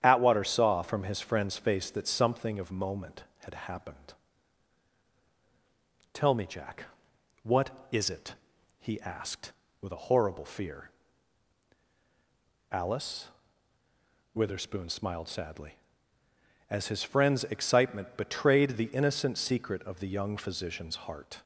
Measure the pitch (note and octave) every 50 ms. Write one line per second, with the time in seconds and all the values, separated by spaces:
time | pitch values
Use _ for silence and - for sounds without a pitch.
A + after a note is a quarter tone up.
0 | - B2+ C3 A#2+ B2 B2 A2+ G#2 F#2+ - - - A#2 A2 G2 F2 F2 - - G2+
1 | F#2+ G2 G2+ - - - A#2 G#2+ G2+ G2 - - - A2+ G2+ F#2+ - - - G#2+
2 | - - - - B2+ A#2 A#2+ - - A2+ G#2+ G2+ F2+ - F#2+ F#2 G2 F#2+ G2+ G2+
3 | F2+ - - - - _ _ _ - - - - - - F2+ - - - C#2 -
4 | C#2 - - _ _ _ _ _ _ _ _ _ _ _ _ _ _ _ _ _
5 | _ _ _ _ _ _ _ _ _ _ _ _ _ _ _ _ _ _ _ _
6 | _ _ _ - D3+ C#3+ C3 A#2 F#2+ - - F2 D2 - - - - - - _
7 | _ _ _ _ _ _ _ _ _ A2+ A#2+ C3 C3+ - - - - - - A2
8 | G2+ - F2 - - - - - _ _ _ _ _ _ _ _ - - A2 -
9 | - F#2 E2+ - - - - _ - - _ _ _ _ _ _ - F#2+ F2 -
10 | - - B2+ B2 A2 G2 - - D2 - - - G2+ E2 C#2 C#2+ - - _ _
11 | _ _ _ _ _ _ _ _ _ _ _ _ _ _ _ _ _ _ _ _
12 | _ _ _ _ _ _ _ _ _ _ _ _ _ _ - F#2 F2 F#2 A2+ C#3+
13 | - - - - - - - _ _ _ _ _ _ _ _ _ _ _ _ _
14 | _ _ _ _ _ _ _ A2+ A2 F#2+ F#2+ F#2 - - - G2 F2 E2+ - -
15 | - F#2+ F2 E2 E2 - - - E2+ D#2 D#2+ E2 D2+ D2+ - _ _ _ _ _
16 | _ _ _ _ _ _ _ _ _ _ _ _ _ _ G#2 G#2 - - A2 F#2+
17 | - - - C#3 C#3 C#3+ C#3 B2 - - G#2+ - - - - B2 B2+ B2 - G2+
18 | F#2+ - - - G#2 - - - - D3 C3+ C#3 C#3+ C3+ B2 G#2+ A2+ A2+ - C3
19 | C#3+ C#3+ C3+ - - C3 A2+ - - - B2+ A#2+ - - G2+ F2+ - G2 F#2 -
20 | G2+ F#2+ G2 G2 G2 G2+ G#2 G2+ - G2+ F2 - F#2 E2+ - - F2 D#2+ D#2+ -
21 | - - D#2+ D2 - _ - - -